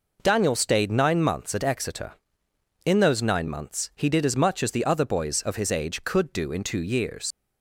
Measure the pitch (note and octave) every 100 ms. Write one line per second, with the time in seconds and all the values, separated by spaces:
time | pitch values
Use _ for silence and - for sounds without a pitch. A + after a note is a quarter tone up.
0 | _ _ F#3+ A3 F3 A#2+ - A2 G#2 A2+
1 | C#3+ E3+ D3+ D2 - G#2 C3 B2 - -
2 | A1 - _ _ _ _ _ _ - G3
3 | F#3+ A#2 A2+ F#2 D#2+ D2 D2 - - -
4 | D3 D#3+ C#3+ A#2 F3+ - A#2+ A#2 B2+ D#3+
5 | C3+ F#2 D2+ D2 - G2+ G2+ E2+ D#2 -
6 | - F#3 E3 - D2 E2+ G2+ G2+ E2+ B2
7 | G2 - - - _ _